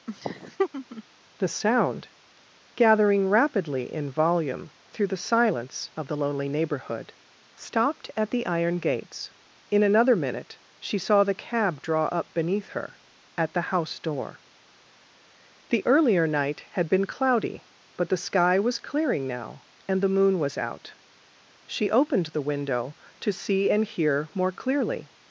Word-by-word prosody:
The 185 - 0
sound, 225 +4 +1 0.7
gathering 210 -4 +6
rapidly 195 - +2
in 150 -3 -4
volume 155 -1 0 0.2
through 205 -3 -1
the 190 0 -3
silence 220 - 0
of 155 -3 -6
the 150 - -3
lonely 140 -1 -2
neighborhood, 150 -1 -4 0.5
stopped 245 +7 -1
at 215 -1 0
the 240 -1 -1
iron 170 0 0
gates. - - -4 0.4
In 205 0 +4
another 225 +5 +6
minute - - -4 0.2
she - - -4
saw 200 +1 +4
the 200 0 0
cab 200 - -2
draw 160 -1 +1
up 170 -2 -3
beneath 185 +5 -1
her, - - -8 0.4
at 165 -2 -1
the 175 +1 -2
house 170 -4 -1
door. 150 -5 -6 1.3
The 230 -4 +1
earlier 240 - +5
night 145 -1 -2
had 175 -3 -1
been 190 +3 +3
cloudy, 255 0 0 0.3
but 175 -2 -2
the 185 - +3
sky 180 +1 +3
was 235 +3 0
clearing 285 - -1
now 125 -4 -8 0.3
and 190 0 +1
the 195 - +3
moon 195 -1 +4
was 145 -3 -2
out. - - -6 0.7
She 210 - -1
opened 230 - +3
the 155 -1 -4
window 140 -2 -3 0.3
to 205 - +1
see 195 0 0
and 215 +1 +3
hear 155 -7 0
more 185 -1 0
clearly. 280 - -2
185 Hz, 140 wpm, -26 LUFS, 155-215 Hz, 1.3 s, gathering